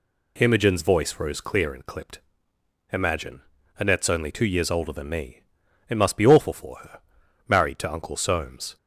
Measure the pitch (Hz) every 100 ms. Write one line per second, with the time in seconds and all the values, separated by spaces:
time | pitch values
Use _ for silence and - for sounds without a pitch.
0 | _ _ _ - 120 110 101 90 82 87
1 | 73 - 78 71 - 104 78 65 - -
2 | - - _ _ _ _ _ _ _ 95
3 | 90 78 - 65 _ _ _ - 101 90
4 | - 85 76 - 113 90 82 85 78 78
5 | 71 82 65 - _ _ _ _ _ 113
6 | 98 - 107 147 - - - - - -
7 | _ _ _ _ - 98 76 - 82 82
8 | - 73 - 87 67 64 - -